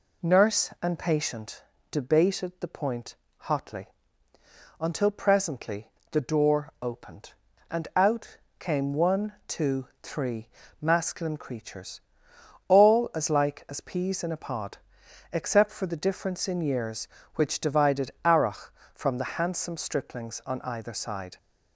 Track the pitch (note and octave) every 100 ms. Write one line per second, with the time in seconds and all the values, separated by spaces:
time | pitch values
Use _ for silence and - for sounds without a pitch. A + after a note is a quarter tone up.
0 | _ _ E3+ F#3 G#3+ - - - F3 E3+
1 | E3+ D#3 - A#2 G#2+ - _ _ _ D3+
2 | C3 D#3 F#3 F#3+ F3+ _ - - C#3+ A#2+
3 | - - _ _ - D3 - G2+ G2 _
4 | _ _ _ _ _ - - _ E3 D#3+
5 | G#3 - - G3 F#3 B2+ - G#2 - _
6 | _ D3+ C3 D#3 D3 D3 C#3+ _ B2 A#2
7 | - F#2+ - _ _ _ _ E3+ D#3 -
8 | G3 A#3 - - _ _ - D3 C#3 C#3+
9 | F3 G3 G#3 - - - D3 C3+ C3 _
10 | - - C3 A2+ A2+ - - _ D#3 E3+
11 | - - D#3+ D3+ - A#2 - G2 F#2 -
12 | _ _ _ - - - _ F#3+ G#3 A#3
13 | A#3+ D#3 D3+ D3+ D3 - - C#3+ - F3+
14 | F#3 F#3 E3+ D#3+ - A#2+ G2+ - _ _
15 | - - - E3 - G3+ G#3+ - F3+ D#3+
16 | F#3+ F#3+ F#3+ F3+ - F3+ D#3 B2+ A2+ A2
17 | - - - - D3+ - D#3 D3+ D3 C#3
18 | B2+ _ F3 E3 A2+ - - _ - -
19 | C#3+ B2+ B2+ - F3 F3 - E3+ - C#3+
20 | - B2 A2+ - - C3 - A#2 A2+ G#2+
21 | - G2 F#2 - _ _ _